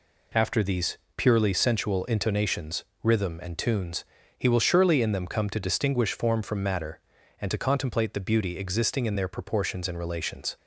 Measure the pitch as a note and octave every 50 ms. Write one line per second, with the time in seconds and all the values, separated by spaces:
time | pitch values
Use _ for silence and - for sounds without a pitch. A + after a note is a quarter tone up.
0 | _ _ _ _ _ _ - A2+ A2 - - A#2 G2+ F#2 F#2 F2+ E2+ - - _
1 | _ _ _ - - C3 A#2 A2+ G#2+ G#2 F#2 - - B2+ A2+ G#2+ - G#2+ G2 F#2
2 | - - A#2 G2+ - A2 G2+ G#2 G#2+ G#2 - - D#2 D#2 D#2+ - - _ _ _
3 | - A2 A#2 G#2+ G2+ F2 E2 E2 D#2+ E2+ E2+ - - A#2+ A2+ G2+ F#2 E2+ E2 -
4 | - _ _ _ _ _ _ _ - B2+ A#2+ A#2+ - - - F3+ F#3+ F#3 D#3+ C3+
5 | A2+ A2 G#2 F#2+ F2+ F2 - A2 G#2 G2+ - G#2+ F#2 F#2 - - - C3+ C#3 B2
6 | A#2 - - - - A2+ A2+ A2+ G#2 - G#2+ G2+ G2 G2 F#2+ F2+ D#2+ D#2 D#2+ _
7 | _ _ _ _ _ _ _ _ G#2 F2+ - - - C3 C#3 C3 - B2+ - A#2
8 | A2+ G#2+ - G2+ F#2 - A2 A2 F#2+ F2+ F2 F2 G2+ F2+ F2+ A2+ A#2 - - C#3
9 | A#2+ A2 G2+ G2 F#2+ F2+ - - - - - G#2 F#2+ - - F#2 F2 F#2 E2+ E2+
10 | E2+ E2+ E2+ E2+ E2 - - C2+ - - - _ _